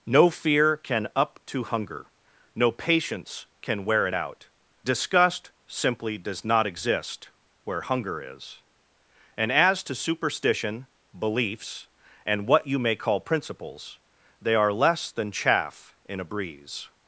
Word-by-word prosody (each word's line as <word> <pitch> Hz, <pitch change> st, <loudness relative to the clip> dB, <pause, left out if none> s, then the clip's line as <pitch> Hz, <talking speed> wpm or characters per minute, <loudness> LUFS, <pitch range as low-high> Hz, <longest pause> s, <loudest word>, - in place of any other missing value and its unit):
No 140 Hz, +8 st, +7 dB
fear 155 Hz, -1 st, +3 dB
can 115 Hz, -8 st, -2 dB
up 135 Hz, +2 st, +1 dB
to 130 Hz, -3 st, -4 dB
hunger, 110 Hz, -2 st, -6 dB, 0.5 s
no 120 Hz, 0 st, +4 dB
patience 165 Hz, +3 st, -1 dB, 0.2 s
can 100 Hz, -4 st, -3 dB
wear 110 Hz, 0 st, +3 dB
it -, -, -3 dB
out, -, -, -5 dB, 0.4 s
disgust 180 Hz, +8 st, +3 dB, 0.2 s
simply 115 Hz, -3 st, -2 dB
does 95 Hz, +1 st, -8 dB
not 110 Hz, 0 st, +4 dB
exist 90 Hz, -4 st, -3 dB, 0.3 s
where -, -, -4 dB
hunger 125 Hz, -6 st, -3 dB
is; -, -, -14 dB, 0.8 s
and 110 Hz, 0 st, +1 dB
as 190 Hz, +2 st, +6 dB
to 135 Hz, -, -6 dB
superstition, 135 Hz, -6 st, -2 dB, 0.3 s
beliefs, 110 Hz, -1 st, -3 dB, 0.4 s
and 105 Hz, 0 st, -1 dB
what 135 Hz, -, +5 dB
you 140 Hz, 0 st, -1 dB
may 115 Hz, -3 st, +2 dB
call 100 Hz, -, 0 dB
principles, 160 Hz, -, -6 dB, 0.4 s
they 115 Hz, -, +2 dB
are 105 Hz, -1 st, +4 dB
less 150 Hz, +10 st, +2 dB
than 105 Hz, -1 st, -5 dB
chaff -, -, 0 dB
in 95 Hz, -1 st, -8 dB
a -, -, -7 dB
breeze. 80 Hz, -7 st, -8 dB
115 Hz, 135 wpm, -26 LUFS, 105-145 Hz, 0.8 s, No